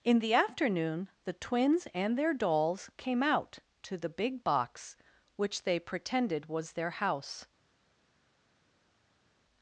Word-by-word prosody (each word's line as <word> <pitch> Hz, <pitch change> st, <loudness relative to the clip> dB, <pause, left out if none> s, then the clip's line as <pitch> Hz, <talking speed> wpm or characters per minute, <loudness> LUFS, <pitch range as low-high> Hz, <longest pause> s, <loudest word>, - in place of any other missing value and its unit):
In 240 Hz, 0 st, +6 dB
the 225 Hz, 0 st, +1 dB
afternoon 190 Hz, -, +2 dB, 0.2 s
the 185 Hz, -, -4 dB
twins 260 Hz, -, +2 dB
and 205 Hz, +7 st, 0 dB
their 320 Hz, +4 st, +3 dB
dolls 175 Hz, -, +1 dB
came 255 Hz, -1 st, -1 dB
out 295 Hz, +2 st, +1 dB, 0.2 s
to 190 Hz, -, -7 dB
the 170 Hz, -1 st, -5 dB
big 240 Hz, +10 st, -3 dB
box -, -, 0 dB, 0.4 s
which 205 Hz, 0 st, -2 dB
they 180 Hz, -2 st, +2 dB
pretended 180 Hz, -, -2 dB
was 160 Hz, 0 st, -5 dB
their 170 Hz, +1 st, -3 dB
house. 140 Hz, -3 st, -3 dB
195 Hz, 125 wpm, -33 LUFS, 165-250 Hz, 0.4 s, In